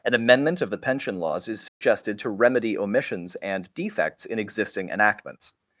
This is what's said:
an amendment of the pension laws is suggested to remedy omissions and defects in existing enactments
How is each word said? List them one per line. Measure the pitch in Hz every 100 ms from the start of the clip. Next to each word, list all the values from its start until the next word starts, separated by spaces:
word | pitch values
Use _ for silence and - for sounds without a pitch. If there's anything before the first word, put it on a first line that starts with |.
an | 123
amendment | 120 117 127 147 180
of | 110
the | 101
pension | 131 135 - 95
laws | 82 82 113
is | 110
suggested | - _ 131 104 - 107
to | 120
remedy | 101 120 127 113
omissions | - 98 113 - 101 87
and | - 101 98 92
defects | - 208 - 80 -
in | - 113
existing | 98 - 101 - 92
enactments | 98 104 - - - - _ _ _